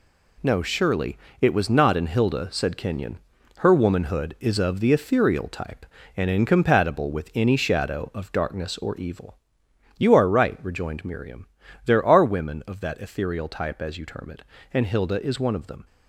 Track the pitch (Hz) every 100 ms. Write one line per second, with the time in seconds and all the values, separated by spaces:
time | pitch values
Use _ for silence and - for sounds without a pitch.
0 | _ _ _ - 139 98 82 - 180 95
1 | 62 - - _ 127 98 98 127 139 87
2 | 82 98 104 69 90 - 92 - 101 73
3 | 62 - _ _ _ - 175 175 107 92
4 | 82 87 78 - 113 104 92 95 117 147
5 | - 254 185 76 - - - - - -
6 | - - 92 95 117 180 165 123 82 73
7 | 71 73 - 117 113 131 - 85 69 73
8 | - 107 92 98 85 98 85 - 104 -
9 | 90 - - _ _ _ _ _ _ _
10 | 214 202 95 110 98 - 95 90 82 76
11 | 90 82 76 62 - _ - - - 113
12 | 113 175 143 95 78 76 85 98 85 -
13 | 95 - 92 85 78 - 78 - 78 85
14 | 78 - - - - - - 131 110 113
15 | 92 98 143 127 127 98 - - - _